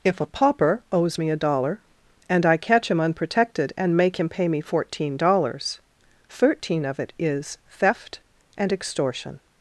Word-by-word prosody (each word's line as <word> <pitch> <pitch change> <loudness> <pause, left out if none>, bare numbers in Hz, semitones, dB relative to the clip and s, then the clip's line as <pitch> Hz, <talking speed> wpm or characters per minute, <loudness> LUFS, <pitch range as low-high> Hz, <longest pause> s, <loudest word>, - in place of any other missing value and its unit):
If 185 -2 +1
a 150 - -1
pauper 270 - +2
owes 170 -2 +1
me 160 -1 -1
a 155 - 0
dollar 150 +3 -1 0.5
and 180 -1 +3
I 165 0 +6
catch 230 +5 +2
him 170 -3 +2
unprotected 165 +3 0
and 175 -2 +1
make 180 +1 +3
him 175 -3 -1
pay 180 0 -2
me 155 -3 0
fourteen 155 -3 -3
dollars 185 +6 +1 0.5
thirteen 195 - +1
of 135 0 -5
it - - -6
is 150 -3 -3
"theft 195 +4 -1 0.4
and 200 -1 0
extortion." 135 -8 -4
170 Hz, 160 wpm, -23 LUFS, 155-195 Hz, 0.5 s, I